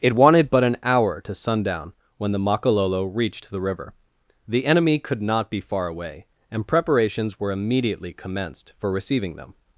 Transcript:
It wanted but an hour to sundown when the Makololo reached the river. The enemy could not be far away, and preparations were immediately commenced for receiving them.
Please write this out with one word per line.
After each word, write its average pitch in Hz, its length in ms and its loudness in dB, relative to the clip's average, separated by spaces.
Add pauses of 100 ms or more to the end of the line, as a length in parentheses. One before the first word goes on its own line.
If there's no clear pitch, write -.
It 127 140 2
wanted 151 360 6
but 127 140 4
an 120 180 2
hour 113 380 2
to 101 140 -10
sundown 98 580 -4 (260)
when 104 120 -2
the 98 80 -2
Makololo 98 640 2
reached 101 460 -4
the 98 100 -6
river. 92 340 -6 (520)
The 123 180 0
enemy 156 340 4
could 117 220 -6
not 107 300 0
be 101 100 -4
far 92 280 -4
away, 82 360 -10 (260)
and 110 160 -4
preparations 113 760 0
were 101 100 -2
immediately 101 640 -2
commenced 95 640 -10
for 98 160 -4
receiving 98 420 -2
them. 69 200 -16 (240)